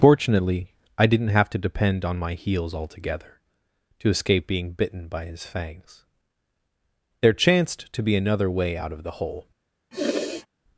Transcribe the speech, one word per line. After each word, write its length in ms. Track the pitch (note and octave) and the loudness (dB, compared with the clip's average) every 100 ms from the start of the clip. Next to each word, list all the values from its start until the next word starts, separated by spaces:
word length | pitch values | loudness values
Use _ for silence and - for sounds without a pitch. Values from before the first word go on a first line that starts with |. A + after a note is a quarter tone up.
Fortunately 720 | C#3 D3 - G2+ F#2 F2+ F#2 _ _ - | 8 6 4 2 2 -2 -6 _ _ 2
I 80 | |
didn't 320 | A2+ A#2 A2+ G#2 | 4 4 4 2
have 100 | G2+ | 2
to 80 | G2+ | 0
depend 440 | F2+ - G2+ F#2+ | -4 0 0 0
on 140 | F2 F2+ | -2 -4
my 160 | E2+ | -4
heels 400 | E2+ G2+ F#2 E2 | -6 -4 -2 -4
altogether, 680 | E2+ D#2 - D2+ D#2 - _ _ _ _ _ _ _ | -6 -10 -8 -8 -8 -10 _ _ _ _ _ _ _
to 100 | G#2+ | 0
escape 380 | F#2 - F#2+ - | 0 2 0 2
being 240 | F#2 F2 | -4 -4
bitten 360 | F2 G2+ F#2 E2+ | -4 -4 -4 -10
by 180 | E2 | -10
his 200 | E2 E2 | -10 -14
fangs. 600 | - F#2 E2 F2 _ - _ _ _ _ _ _ _ _ _ _ _ _ | -10 -8 -8 -12 _ -20 _ _ _ _ _ _ _ _ _ _ _ _
There 120 | A#2 | 2
chanced 600 | G#2+ - F3+ E3 - - | 4 2 4 0 -6 -10
to 80 | - | -4
be 140 | G#2+ | 0
another 340 | G2+ G2 G#2 G2 | 2 2 0 0
way 260 | F#2 F2 | 0 -2
out 160 | E2 D#2 | -4 -8
of 120 | D#2 | -8
the 140 | E2 - | -12 -8
hole." 280 | D#2+ E2+ - _ _ _ _ G4 D4 F#4+ - E4 _ _ _ | -8 -8 -14 _ _ _ _ -6 -4 -4 -6 -10 _ _ _